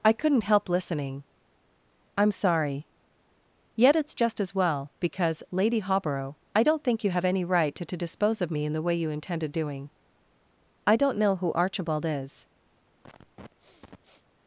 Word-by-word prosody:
"I 220 0 +7
couldn't 270 -3 +2
help 210 0 +3
listening. 150 -6 -3 0.9
I'm 205 +1 +5
sorry. 160 -7 0 0.9
Yet 255 +6 +7
it's 310 -2 -1
just 235 -2 +1
as 195 -1 -2
well, 150 -7 0
because, 170 -3 -1
Lady 215 +5 +2
Hawborough, 150 -8 -2 0.2
I 220 - +6
don't 305 +4 +3
think 235 -4 0
you 200 - +1
have 180 0 -1
any 185 0 +1
right 170 -5 +2
to 175 - -4
to 180 - -5
dispose 205 +6 -1
of 175 -2 -1
me 150 -1 -2
in 150 - -3
the 155 0 -2
way 170 0 +1
you 165 -2 -2
intended 155 0 -4
doing. 145 -3 -5 1.0
I 215 +2 +7
don't 275 -4 +1
know 205 -2 +3
who 175 -2 -2
'Archibald' 175 -3 -1
is." 140 -4 -5
180 Hz, 160 wpm, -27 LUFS, 155-210 Hz, 1.0 s, I